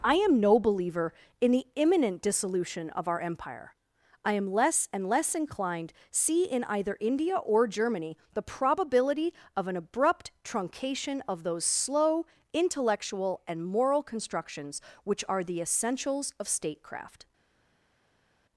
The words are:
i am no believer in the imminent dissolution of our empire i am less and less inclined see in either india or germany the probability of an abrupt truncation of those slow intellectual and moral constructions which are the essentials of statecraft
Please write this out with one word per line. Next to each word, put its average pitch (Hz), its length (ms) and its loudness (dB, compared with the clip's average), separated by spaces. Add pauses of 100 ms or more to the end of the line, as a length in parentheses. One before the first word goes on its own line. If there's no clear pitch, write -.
i 247 120 4
am 370 240 6
no 208 200 8
believer 175 540 0 (280)
in 240 100 6
the 254 140 2 (100)
imminent 285 480 2
dissolution 185 680 -2
of 180 180 -4
our 170 120 0
empire 156 560 -8 (500)
i 214 80 2
am 202 180 -2
less 254 400 2
and 196 160 -4
less 277 280 2
inclined 175 580 -4 (160)
see 339 360 2
in 240 180 -2
either 202 360 -2
india 269 380 0
or 220 300 4
germany 196 500 -2 (160)
the 220 80 -2
probability 277 920 2 (240)
of 185 120 -2
an 185 100 -2
abrupt 262 540 0 (120)
truncation 262 840 -4
of 175 160 -4
those 170 220 -2
slow 311 600 2 (260)
intellectual 214 960 0
and 165 160 -6
moral 247 380 2
constructions 165 800 -8 (220)
which 202 260 -2
are 190 140 0
the 170 180 -4
essentials 269 800 -2
of 208 80 -8
statecraft - 800 -8 (1300)